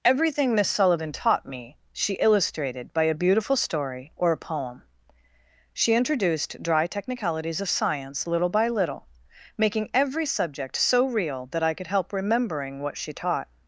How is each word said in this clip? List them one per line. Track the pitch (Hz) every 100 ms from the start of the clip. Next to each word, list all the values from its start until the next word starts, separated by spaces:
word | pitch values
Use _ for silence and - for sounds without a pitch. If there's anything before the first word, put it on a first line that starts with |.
Everything | 233 262 320 294 269
Miss | 214 196
Sullivan | - 190 170 160
taught | - 233 202
me | - 127 120 - _
she | - -
illustrated | - 220 208 - - 139 123 120
by | 165
a | 160
beautiful | 156 180 202 208 269
story | - 156 139 127 131
or | - 175
a | 160
poem.... | - 156 127 127 _ _ _ _ _ _ _ _ _
She | - -
introduced | 226 247 285 185 156 - -
dry | 160 160 170
technicalities | 202 220 247 190 160 156 160
of | 196
science | - 202 147 135 143
little | 170 170 175
by | 202 233
little, | 233 160 135 - - - - - -
making | 214 214 214
every | 254 277 294
subject | 311 - 170 143 131 -
so | - 247
real | 262 233 165 131 131
that | 165
I | 160
could | 156 180
help | 202 175
remembering | 196 196 233 233 151 135 139
what | 143 -
she | -
taught." | 143 175 151 139 _